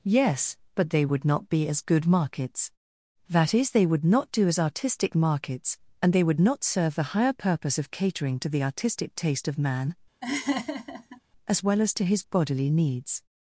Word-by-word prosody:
"Yes, 220 - +2 0.2
but 185 -5 0
they 155 -3 +3
would 140 +1 -2
not 145 0 +1
be 155 -2 0
as 150 0 -1
good 160 -1 +1
markets. 145 -7 0 0.6
That 165 -1 +3
is, 255 +4 +3
they 220 -6 +5
would 165 -2 +1
not 225 - +3
do 210 -5 +3
as 170 - +2
artistic 195 - -1
markets, 150 -6 -1 0.2
and 180 - +5
they 185 0 +4
would 160 -1 +1
not 240 +11 +3
serve 165 -6 +1
the 155 -3 -3
higher 240 +6 +2
purpose 165 - -1
of 150 -2 -5
catering 155 -9 -2
to 160 - -4
the 145 -2 -1
artistic 175 +13 -3
taste 155 -5 -2
of 155 -1 -3
man, 140 +2 -2 1.5
as 200 -3 +1
well 200 +1 +2
as 215 -2 +2
to 205 - 0
his 200 +1 +1
bodily 145 -8 0
needs." 145 -5 -1
165 Hz, 185 wpm, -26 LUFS, 145-195 Hz, 1.5 s, they